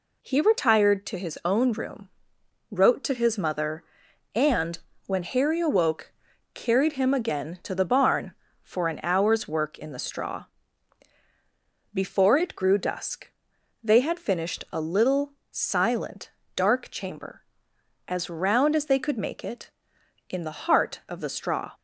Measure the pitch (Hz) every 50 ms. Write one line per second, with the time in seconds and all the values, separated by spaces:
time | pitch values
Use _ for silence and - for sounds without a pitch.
0 | _ _ _ _ _ - 254 277 311 415 440 - - 247 220 220 208 202 202 196
1 | 202 - - 180 196 165 147 - _ 175 196 220 254 254 214 - - - - -
2 | - - _ _ _ _ _ _ _ _ _ _ _ _ - 160 190 196 - -
3 | - - 254 233 233 233 214 - 175 156 156 - 151 151 156 160 _ _ _ _
4 | _ _ _ _ _ _ _ 220 269 302 240 170 165 170 170 - - _ _ -
5 | _ - 190 185 170 - - 254 277 302 320 339 339 311 226 190 165 160 156 -
6 | - - _ _ _ _ _ _ _ _ _ - - - 226 254 294 311 - 262
7 | 262 254 277 262 220 - 151 143 131 156 180 - - - 185 180 185 175 247 269
8 | 254 175 147 147 139 170 - _ _ _ _ _ _ - - 185 175 165 156 -
9 | - 170 180 190 202 220 220 220 220 - 151 156 151 151 - - 151 156 143 -
10 | - - - 165 - - - - 185 _ _ _ _ _ _ _ _ _ _ _
11 | _ _ _ _ _ _ _ _ _ _ _ _ _ _ _ _ _ _ - 208
12 | 190 - - - 190 196 247 320 - - - - 185 185 196 202 - 131 - -
13 | - - - - - _ _ _ _ _ _ _ _ _ _ _ - 214 214 233
14 | 254 311 339 339 - - 185 165 165 170 - - 151 _ - 165 156 160 175 196
15 | 226 262 277 277 285 285 _ _ _ _ - - - - - 180 185 220 247 202
16 | - - - - - - _ _ _ _ _ - 185 202 240 254 - - - -
17 | - - 156 - - - - - _ _ _ _ _ _ _ _ _ _ _ _
18 | _ - 180 180 - - 170 160 180 196 214 247 277 302 302 311 294 - 269 269
19 | 269 302 247 220 170 - - - - 190 240 - - - _ _ _ _ _ _
20 | _ _ _ _ _ _ - 180 165 156 156 - - - 320 233 160 - - -
21 | _ - 175 170 160 143 - - - 185 160 - - - - _